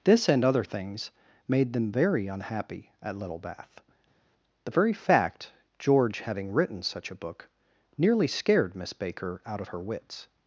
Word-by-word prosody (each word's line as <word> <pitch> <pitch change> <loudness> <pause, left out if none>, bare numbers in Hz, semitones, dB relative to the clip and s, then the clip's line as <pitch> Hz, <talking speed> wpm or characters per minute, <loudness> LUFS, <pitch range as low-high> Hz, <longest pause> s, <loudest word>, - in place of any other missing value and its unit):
This 220 +3 +7
and 140 -7 +5
other 130 -2 +4
things 100 +1 -8 0.4
made 130 -1 +2
them 115 -4 0
very 160 - +2
unhappy 100 +2 -8
at 105 -2 -6
Littlebath. 90 -4 -11 0.8
The - - -8
very 210 +6 +4
fact - - +2 0.3
George 135 -6 +4
having 100 -3 -6
written - - 0
such - - -4
a - - -12
book - - -12 0.5
nearly 210 +7 +5
scared 210 - +2
Miss 90 -2 -8
Baker 90 -1 -7
out 105 -2 -7
of 100 - -9
her 90 - -9
wits. 100 +6 -9
110 Hz, 155 wpm, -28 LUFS, 95-140 Hz, 0.8 s, This